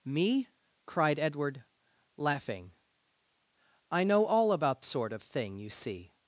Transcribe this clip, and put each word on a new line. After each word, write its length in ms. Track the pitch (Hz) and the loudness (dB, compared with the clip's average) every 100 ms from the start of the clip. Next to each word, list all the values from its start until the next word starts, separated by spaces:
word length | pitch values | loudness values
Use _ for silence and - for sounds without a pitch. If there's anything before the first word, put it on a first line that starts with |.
"Me?" 460 | 135 143 190 269 247 _ _ _ | -2 0 2 0 -2 _ _ _
cried 340 | - - 156 147 | -6 2 2 2
Edward, 440 | 156 147 143 135 - _ _ _ _ - | -2 -2 -4 -6 -18 _ _ _ _ -4
laughing. 560 | 147 143 - 98 90 _ _ _ _ _ _ _ _ _ _ _ _ | -2 -2 -4 -8 -10 _ _ _ _ _ _ _ _ _ _ _ _
"I 120 | 170 | 0
know 220 | 190 208 | 4 4
all 280 | 214 220 220 | 4 4 4
about 320 | 180 147 131 | 4 2 0
sort 300 | - 139 110 | -4 -4 -2
of 100 | 110 | -6
thing, 360 | - 147 107 98 | -6 -4 -4 -8
you 100 | 107 | -12
see. 460 | - 123 92 87 _ | -10 -8 -8 -12 _